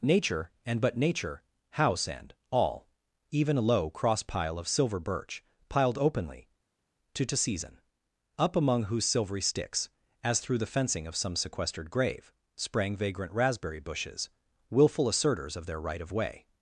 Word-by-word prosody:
Nature, 125 - +3
and 115 -2 -1
but - - +2
nature, 135 - 0 0.3
house - - +3
and, - - -10 0.2
all; - - +1 0.4
even 150 0 +2
a 130 - +3
low 110 -9 +3
cross 110 -3 +1
pile 80 0 -3
of 85 +1 -8
silver 120 -10 +2
birch, 80 - -6 0.3
piled 130 -3 +3
openly, 90 - -1 0.7
to - - 0
to - - -2
season; - - 0 0.6
up 170 +4 +2
among 125 -8 +4
whose 110 +1 -1
silvery 100 -6 +2
sticks, - - 0 0.3
as 120 -2 +3
through 125 -2 -1
the 110 - -3
fencing 120 -12 0
of 80 - -10
some 90 -3 -1
sequestered 80 -1 -2
grave, 130 +5 -1 0.2
sprang 100 +1 -1
vagrant 100 -2 -4
raspberry 115 -10 0
bushes, 70 - -5 0.4
willful 145 +6 +6
assertors 75 +5 +2
of 85 -2 -9
their 80 -2 -6
right 85 +1 -5
of 80 - -11
way. - - -3
110 Hz, 160 wpm, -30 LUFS, 85-130 Hz, 0.7 s, willful